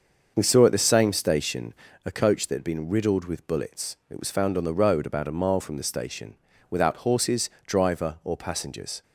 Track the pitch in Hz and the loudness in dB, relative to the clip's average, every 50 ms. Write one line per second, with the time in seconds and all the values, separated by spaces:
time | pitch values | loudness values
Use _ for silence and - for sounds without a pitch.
0 | _ _ _ _ _ _ _ 110 101 - - 123 123 107 - 101 - - 120 113 | _ _ _ _ _ _ _ 0 2 6 8 8 8 8 6 2 2 4 4 4
1 | 113 104 95 - - - 80 76 - - - 64 58 58 - _ - - - - | 4 4 0 0 0 0 0 0 0 -4 -6 -6 -10 -12 -16 _ -20 -20 -20 -12
2 | _ 92 - - 110 107 101 - - - 71 67 - - 82 80 78 80 95 110 | _ -10 -4 2 2 2 2 2 -2 -6 -6 -6 -4 -4 -6 -4 -4 -2 -2 0
3 | 104 107 98 95 87 87 85 - _ - 82 76 57 - _ - - - - _ | 2 2 0 0 -2 -4 -8 -8 _ -4 -4 -4 -4 -6 _ -10 -10 -10 -12 _
4 | _ _ - - - - - - 98 98 95 90 82 80 82 90 107 104 92 76 | _ _ -14 -10 -10 -6 -2 -2 -2 0 0 -2 -2 -2 0 2 4 4 4 2
5 | 71 65 - 76 73 71 76 85 90 95 95 92 - - 76 69 67 - - - | 0 -2 -4 -4 -4 -4 -4 -2 0 0 0 0 -2 -6 -8 -8 -8 -6 -6 -6
6 | 60 64 - - 57 53 53 _ _ _ _ _ _ _ 90 87 87 80 - - | -8 -6 -10 -12 -12 -14 -18 _ _ _ _ _ _ _ 0 2 2 2 2 0
7 | - 120 123 120 - - 120 117 - - _ _ _ - - 98 92 92 85 80 | 0 0 0 2 2 0 0 -2 -2 -6 _ _ _ 0 2 2 4 2 2 0
8 | 85 80 80 - _ 85 85 - - 90 82 - - 71 64 53 50 - - - | -4 -6 -6 -6 _ -6 -6 -6 -6 -8 -8 -6 -8 -8 -10 -12 -12 -12 -12 -14
9 | _ _ | _ _